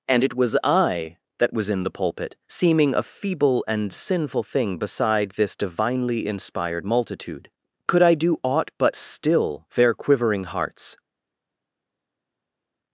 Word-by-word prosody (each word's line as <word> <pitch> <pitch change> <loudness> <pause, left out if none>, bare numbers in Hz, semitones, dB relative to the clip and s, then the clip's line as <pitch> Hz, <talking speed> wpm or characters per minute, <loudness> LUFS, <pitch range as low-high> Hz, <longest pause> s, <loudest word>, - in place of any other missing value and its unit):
And 125 -1 +4
it 135 -2 0
was 125 -2 +2
I 90 - +1 0.2
that 120 - +2
was 105 -3 -1
in 95 -3 -1
the 95 - -3
pulpit, 90 -3 -4
seeming 160 -5 +3
a - - +1
feeble 145 -10 0
and 105 -2 -2
sinful 160 - -1
thing 110 -9 -2
beside 105 +1 0
this 105 +1 0
divinely 115 +5 -2
inspired 85 -4 -4
multitude. 115 +4 -3 0.4
Could 175 0 +5
I 170 -1 +7
do 165 +1 +1
aught 135 +5 0
but - - +2
still 75 +1 -1
their 120 -1 +4
quivering 115 -8 +1
hearts 85 - -4
120 Hz, 135 wpm, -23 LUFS, 100-140 Hz, 0.4 s, I